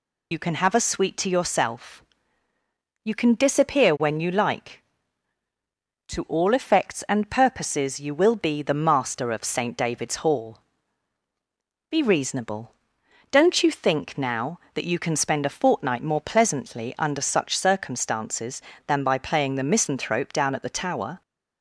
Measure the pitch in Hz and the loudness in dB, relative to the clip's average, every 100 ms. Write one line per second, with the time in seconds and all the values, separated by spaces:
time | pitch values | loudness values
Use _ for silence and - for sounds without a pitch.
0 | _ _ _ 165 175 147 185 233 - - | _ _ _ -6 -4 0 2 2 0 0
1 | 190 - 196 180 175 - 123 117 - - | -2 0 -2 0 0 0 -2 -4 -16 -20
2 | _ _ _ _ _ _ _ _ _ _ | _ _ _ _ _ _ _ _ _ _
3 | 220 208 240 233 277 - 269 285 214 147 | -6 2 2 4 4 4 2 4 4 4
4 | 151 151 170 185 180 117 - - _ _ | 2 0 0 0 0 -2 -10 -20 _ _
5 | _ _ _ _ _ _ _ _ _ _ | _ _ _ _ _ _ _ _ _ _
6 | - - - 160 185 254 - 196 - - | -10 -8 -4 0 2 0 4 2 2 -10
7 | - 208 208 - 262 - 165 151 135 139 | -2 -2 0 2 2 2 -4 -2 -2 -4
8 | 143 147 202 233 165 147 143 147 160 143 | -8 2 4 4 -2 -2 -2 0 2 2
9 | - - 123 110 - - 120 - 120 117 | 0 -4 -4 -4 -4 -2 -4 -2 -4 -4
10 | 117 - 165 139 113 113 _ _ _ _ | -6 -2 0 0 -4 -18 _ _ _ _
11 | _ _ _ _ _ _ _ _ _ 320 | _ _ _ _ _ _ _ _ _ 0
12 | 254 175 131 135 113 107 117 _ _ _ | 2 2 2 -6 -6 -8 -10 _ _ _
13 | _ _ _ 277 339 - 330 - 202 151 | _ _ _ 4 6 4 0 2 0 0
14 | - - 127 117 127 175 _ - 170 175 | -4 -6 -4 -2 -4 -8 _ -8 -4 -4
15 | 165 156 - 151 143 - 269 233 139 123 | -2 -2 0 0 -2 2 2 2 -2 -4
16 | 151 151 - 226 233 143 - 123 117 - | -2 -2 0 2 2 0 -6 -10 -10 -4
17 | 156 139 - 156 - - 190 190 - 123 | -2 -2 0 -2 -2 0 2 0 -2 -6
18 | - 113 110 - 113 - - - - 143 | -4 -4 -6 -8 -8 -10 -16 -18 -4 0
19 | 131 131 - 160 135 135 135 226 - 131 | 0 -2 0 0 0 -2 0 0 0 -4
20 | - 113 - - 139 135 - - 185 147 | -2 -2 -2 -2 -2 -2 -6 -6 -6 -4
21 | 101 185 _ _ _ _ | -6 -10 _ _ _ _